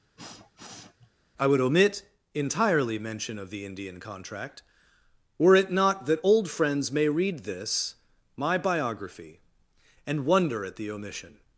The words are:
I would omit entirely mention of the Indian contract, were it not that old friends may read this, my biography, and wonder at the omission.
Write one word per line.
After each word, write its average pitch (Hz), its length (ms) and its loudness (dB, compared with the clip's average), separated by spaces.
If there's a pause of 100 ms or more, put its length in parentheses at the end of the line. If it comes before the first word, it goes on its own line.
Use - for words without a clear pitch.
(1400)
I 139 100 2
would 139 120 6
omit 175 420 4 (320)
entirely 147 640 0
mention 110 400 -6
of 98 120 -12
the 101 160 -8
Indian 95 340 -10
contract, 104 640 -12 (760)
were 185 180 8
it 190 140 4
not 185 360 2
that 156 160 0
old 202 280 4
friends 143 420 0
may 151 160 2
read 160 360 -2
this, 95 520 -6 (400)
my 156 200 -2
biography, 113 840 -4 (680)
and 143 200 -2
wonder 151 380 2
at 92 120 -10
the 104 160 -6
omission. 95 460 -12 (200)